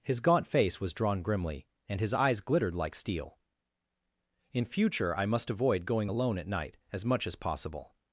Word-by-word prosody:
His 130 -3 0
gaunt 170 +6 +5
face 90 -1 +3
was 95 -4 -3
drawn 100 -1 0
grimly, 85 -9 -3 0.2
and 100 -1 -4
his 110 -1 0
eyes 130 -6 +4
glittered 130 - +1
like 85 -3 -3
steel. - - -3 1.1
"In 120 -1 0
future 195 - +1
I 100 0 0
must 120 +2 +1
avoid 115 -6 +1
going 110 -2 0
alone 115 -1 0
at 90 - -9
night 95 -6 -4 0.2
as 100 +2 -4
much 125 0 +1
as - - -3
possible." - - -4
105 Hz, 185 wpm, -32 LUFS, 90-125 Hz, 1.1 s, gaunt